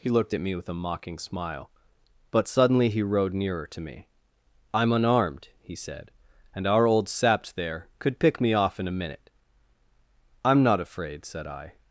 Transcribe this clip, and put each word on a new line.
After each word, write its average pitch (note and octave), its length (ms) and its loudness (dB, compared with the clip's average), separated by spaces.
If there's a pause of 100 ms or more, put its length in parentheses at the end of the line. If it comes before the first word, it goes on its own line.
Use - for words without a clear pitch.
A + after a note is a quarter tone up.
He C3 80 -2
looked A#2 240 2
at F#2 80 -2
me F#2+ 160 -4
with F2 140 -8
a F2 40 -6
mocking E2+ 440 -6
smile; E2+ 520 -10 (600)
but A2 160 2
suddenly B2+ 420 4
he G#2+ 140 0
rode G2+ 320 0
nearer F#2+ 320 -2
to - 140 -14
me. D#2 260 -12 (680)
"I'm A#2 200 2
unarmed," A#2 560 2 (120)
he - 140 -14
said; D2+ 380 -14 (420)
"and F#2+ 120 -6
our A2 200 4
old A2 220 4
Sapt - 480 0
there E2+ 320 -6 (100)
could B2 200 -4
pick D#3+ 200 2
me A#2 140 2
off G2 260 2
in F#2 80 -4
a F2 60 -4
minute." E2+ 380 -8 (1160)
"I'm C#3 180 6
not G#2+ 200 4
afraid," D2+ 420 -10
said D#2 220 -12
I. C#2+ 260 -14 (180)